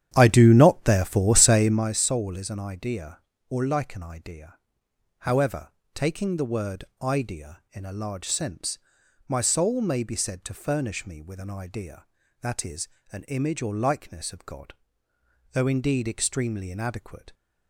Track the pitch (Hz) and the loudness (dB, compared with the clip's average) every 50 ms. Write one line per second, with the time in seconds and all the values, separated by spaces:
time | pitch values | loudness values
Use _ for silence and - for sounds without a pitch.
0 | _ _ - 131 123 117 - 120 117 113 113 117 143 180 - - - - 107 95 | _ _ 6 8 8 8 10 10 10 12 12 12 10 8 8 4 0 2 2 2
1 | 90 - - 104 95 101 95 - - - 113 107 110 110 110 110 110 110 107 - | 0 0 0 0 2 6 6 6 8 8 6 4 4 2 2 0 -2 -4 -2 -2
2 | - - 131 120 104 98 90 98 95 - 107 101 101 101 95 87 - 120 123 101 | -2 -2 -2 -4 -4 -6 -8 -10 -10 -10 -10 -8 -8 -10 -10 -8 -8 -8 -8 -8
3 | 80 73 - _ _ _ _ _ _ _ 131 123 127 135 151 147 - - - 101 | -10 -14 -18 _ _ _ _ _ _ _ -4 -4 -2 -2 -2 -2 -4 -6 -12 -14
4 | 85 82 82 82 - 90 85 78 76 80 - _ _ _ _ _ _ _ _ _ | -12 -12 -14 -14 -14 -16 -16 -16 -18 -20 -20 _ _ _ _ _ _ _ _ _
5 | _ _ _ _ - 123 123 135 143 131 - 76 76 _ _ _ _ _ _ - | _ _ _ _ -4 0 2 2 2 0 -2 -8 -14 _ _ _ _ _ _ -2
6 | 147 160 165 - 202 196 180 156 143 117 117 113 104 101 95 92 - _ _ _ | -2 -2 -2 -2 -4 -4 -2 -2 -2 -2 -2 -4 -4 -6 -8 -10 -14 _ _ _
7 | 127 131 139 143 123 101 95 78 73 73 82 _ _ _ _ 98 95 95 95 104 | -4 -2 -2 -2 -4 -6 -10 -14 -14 -18 -20 _ _ _ _ -14 -12 -10 -10 -8
8 | 107 104 101 92 - - - - 165 117 82 - - - - _ _ _ _ _ | -8 -8 -8 -10 -6 -6 -6 -4 -4 -8 -8 -8 -10 -10 -10 _ _ _ _ _
9 | _ _ _ _ _ - 135 123 117 - - 160 170 214 247 254 226 180 139 123 | _ _ _ _ _ -4 -4 -2 0 0 0 0 0 0 0 -2 -2 -2 -2 -2
10 | 117 110 - - - - 95 90 _ - 104 - - - 143 151 139 110 92 - | -4 -4 -6 -6 -6 -6 -8 -12 _ -16 -16 -10 -6 -4 -4 -2 -4 -6 -6 -8
11 | - 98 82 76 76 87 95 95 95 101 101 98 92 87 - 113 95 80 71 - | -12 -12 -16 -16 -16 -16 -14 -12 -12 -12 -10 -12 -12 -10 -10 -12 -12 -12 -16 -20
12 | _ _ _ _ _ _ _ _ - 120 120 - - 92 73 78 - _ _ _ | _ _ _ _ _ _ _ _ -8 -6 -6 -6 -8 -10 -10 -10 -12 _ _ _
13 | _ _ - 98 - - 143 131 139 156 160 - 127 107 104 107 117 135 151 - | _ _ -14 -14 -10 -8 -6 -4 -4 -4 -4 -4 -6 -4 -4 -2 -2 -2 -2 -4
14 | - - 87 80 - - - 85 - - 76 67 69 - - _ _ _ _ _ | -8 -18 -16 -12 -12 -12 -14 -14 -16 -16 -16 -16 -16 -20 -20 _ _ _ _ _
15 | _ _ _ _ _ _ _ _ _ _ - 131 127 135 135 131 123 143 139 127 | _ _ _ _ _ _ _ _ _ _ -4 -2 0 0 0 0 0 0 -2 0
16 | 117 113 110 - - - - 135 123 120 110 101 95 90 87 101 113 120 110 107 | -2 -6 -6 -4 -6 -4 -4 -4 -4 -4 -6 -6 -8 -10 -10 -8 -8 -8 -8 -10
17 | _ - - - _ - - _ _ _ _ _ _ | _ -14 -20 -20 _ -20 -20 _ _ _ _ _ _